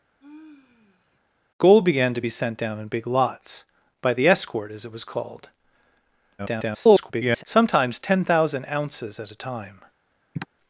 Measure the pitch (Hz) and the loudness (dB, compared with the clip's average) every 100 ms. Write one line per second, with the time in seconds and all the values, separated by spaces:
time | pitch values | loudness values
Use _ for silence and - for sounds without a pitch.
0 | _ _ 277 302 311 285 254 233 214 185 | _ _ -20 -20 -20 -20 _ _ _ _
1 | _ _ _ _ _ _ 175 214 180 135 | _ _ _ _ _ _ 8 8 6 2
2 | 127 120 117 - 123 113 113 107 107 117 | 0 0 -4 -4 -4 -4 -6 -6 -6 -6
3 | 120 127 131 - - - - _ _ _ | -2 0 0 -2 -12 -12 -14 _ _ _
4 | 127 120 147 190 - 110 104 107 113 113 | -2 2 4 4 0 -6 -8 -12 -12 -12
5 | - 123 113 113 - _ _ _ _ _ | -8 -8 -8 -14 -20 _ _ _ _ _
6 | _ _ _ - 101 117 110 104 226 101 | _ _ _ -10 -6 -4 -4 0 6 6
7 | - 113 123 117 - 226 226 151 123 117 | 4 -2 0 0 2 0 2 2 0 -4
8 | - 190 175 165 160 135 147 147 147 - | 0 0 2 2 0 -2 -6 -6 -6 -8
9 | 110 101 104 107 131 120 98 98 - _ | -8 -10 -14 -12 -10 -10 -12 -18 -20 _
10 | _ _ _ - - _ | _ _ _ -14 -14 _